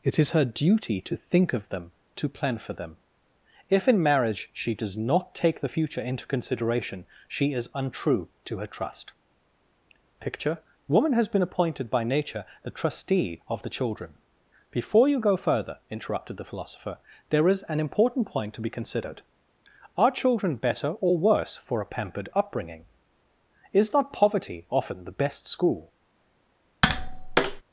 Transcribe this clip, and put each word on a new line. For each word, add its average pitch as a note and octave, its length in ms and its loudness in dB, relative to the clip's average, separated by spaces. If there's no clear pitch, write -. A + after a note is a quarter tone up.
It - 140 2
is D3+ 140 4
her D#3 140 4
duty C3+ 560 2
to - 140 -4
think - 380 2
of - 160 -6
them, F2+ 220 -8
to - 120 -4
plan C3 300 -2
for - 160 -10
them. E2 240 -10
If F#3+ 180 4
in G#3+ 160 4
marriage C3 480 2
she - 220 -4
does G#2 240 -4
not B2+ 380 0
take - 260 0
the C#3 80 -2
future D#3 320 -2
into A#2 240 -6
consideration, A#2 800 -2
she C#3+ 260 -2
is A#2+ 220 -2
untrue C3+ 540 0
to G#2+ 120 -6
her G#2 100 -6
trust." - 460 -10
Picture: - 440 -4
Woman B3+ 260 4
has A3+ 140 2
been F#3+ 160 0
appointed E3 480 -2
by A#2+ 120 2
Nature A#2+ 440 -2
the - 80 -8
trustee C#3+ 760 -2
of A2+ 140 -4
the - 80 -8
children G#2+ 480 -6
"Before G#3+ 360 4
you C#4+ 120 2
go G#3 180 2
further," A#2 440 -2
interrupted G#2+ 460 -6
the G2 80 -10
Philosopher, - 520 -10
"there D#3 180 4
is F#3+ 220 2
an D3+ 100 -2
important E3+ 480 0
point G#2+ 280 -4
to A#2 60 -10
be A2 100 -2
considered. A2 500 -4
Are A3 100 6
children A#3 460 2
better B2+ 380 0
or F3+ 260 2
worse E3 380 2
for - 220 -4
a G#2 60 -4
pampered G2+ 480 -6
upbringing? E2+ 540 -4
Is G#3+ 220 4
not C#4 200 2
poverty F3+ 580 0
often F#2 340 -2
the - 140 -12
best - 280 -2
school?" C3 460 0